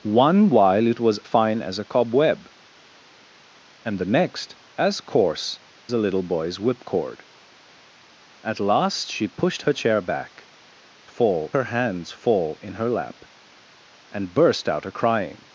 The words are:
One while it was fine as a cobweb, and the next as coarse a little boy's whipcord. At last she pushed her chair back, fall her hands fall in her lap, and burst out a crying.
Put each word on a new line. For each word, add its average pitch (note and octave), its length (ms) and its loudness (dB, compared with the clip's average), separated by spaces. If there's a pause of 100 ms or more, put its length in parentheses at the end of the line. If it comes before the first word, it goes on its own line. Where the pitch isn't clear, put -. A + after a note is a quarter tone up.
One D3+ 480 4
while G#2+ 380 6
it A#2 120 0
was A2 220 2
fine A2 400 2
as F#2 180 -8
a G#2 60 -8
cobweb, A#2+ 640 0 (1300)
and G#2 140 -6
the F#2 60 -2
next C3 520 -2 (200)
as G3 220 -2
coarse - 640 -2 (300)
a A#2+ 60 0
little F#2+ 240 0
boy's F2 360 -4
whipcord. G2 680 -4 (1200)
At G#2+ 200 -6
last B2+ 500 0
she G#2+ 160 -2
pushed - 360 -4
her D3 100 2
chair A2 260 0
back, D#2 480 -8 (580)
fall F2 480 0
her C3 120 -2
hands A#2 460 -4
fall F2 520 -2
in G2+ 120 -12
her A2 140 -4
lap, E2 360 -6 (840)
and G2 220 -8
burst C3+ 340 2
out D#2+ 200 -4
a G2 40 -8
crying. A2 640 -2